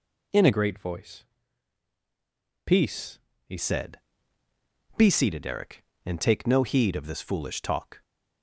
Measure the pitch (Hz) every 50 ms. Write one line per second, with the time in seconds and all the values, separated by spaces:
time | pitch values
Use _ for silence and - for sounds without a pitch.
0 | _ _ _ _ _ _ - 208 196 139 107 107 104 104 95 - - 90 87 90
1 | - - - - _ _ _ _ _ _ _ _ _ _ _ _ _ _ _ _
2 | _ _ _ _ _ _ _ _ _ _ _ _ _ - 180 196 151 - - -
3 | - - - _ _ _ _ _ _ _ 98 87 - - 92 69 - - - _
4 | _ _ _ _ _ _ _ _ _ _ _ _ _ _ _ _ _ _ _ -
5 | 220 208 - - 139 104 78 76 - 67 62 53 50 _ - - _ _ _ _
6 | _ 90 87 85 - 113 110 - - 120 127 135 127 - - 135 120 101 78 78
7 | 71 78 78 - - - 101 85 73 64 - - - - 78 69 - _ - -
8 | _ _ _ _ _ _ _ _